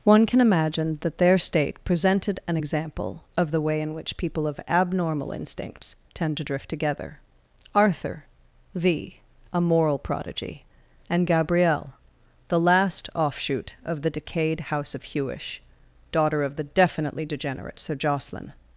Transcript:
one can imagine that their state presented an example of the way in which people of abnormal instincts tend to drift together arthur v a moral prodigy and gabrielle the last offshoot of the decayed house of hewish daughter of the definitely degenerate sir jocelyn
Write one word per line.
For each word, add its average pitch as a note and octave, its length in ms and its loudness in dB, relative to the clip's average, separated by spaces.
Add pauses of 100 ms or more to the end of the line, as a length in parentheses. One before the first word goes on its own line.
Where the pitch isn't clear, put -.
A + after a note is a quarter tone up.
one G#3+ 220 8
can B3 160 4
imagine D#3+ 600 2
that - 180 -4
their F3+ 180 6
state - 480 0
presented F#3 640 0
an E3+ 100 -2
example D#3 720 -4 (120)
of E3+ 140 0
the D#3 100 0
way D#3 200 0
in D3+ 120 -4
which - 240 -10
people D#3 300 -2
of D3 120 -4 (100)
abnormal F3 640 0
instincts - 640 -6 (160)
tend D#3 240 -2
to D3 80 -6
drift C#3 240 -6
together D3 500 -4 (560)
arthur F#3 500 2 (500)
v F3 440 0 (320)
a F3 80 0
moral E3 380 4
prodigy - 680 -8 (440)
and F3 160 2
gabrielle E3 680 2 (560)
the E3+ 100 2
last F3+ 560 2
offshoot C#3+ 680 -2
of D3+ 200 -6
the D#3+ 80 0
decayed D#3+ 480 -4 (100)
house D3 240 -4
of C3+ 100 -8
hewish - 580 -6 (500)
daughter D3+ 320 2
of C#3+ 140 -4
the D#3 60 -6
definitely D#3 640 0
degenerate D3 540 -6
sir - 160 -4
jocelyn - 580 -4 (240)